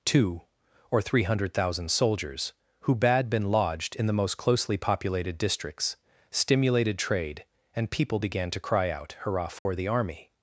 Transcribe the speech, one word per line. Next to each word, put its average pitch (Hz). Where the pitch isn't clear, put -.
Two 95
or 117
three 117
hundred 101
thousand 90
soldiers, 98
who 139
bad 123
been 107
lodged 85
in 110
the 107
most 101
closely 113
populated 92
districts, -
stimulated 123
trade, 82
and 113
people 127
began 95
to 95
cry 92
out: 73
"Hurrah 92
for -
the 90
army!" 107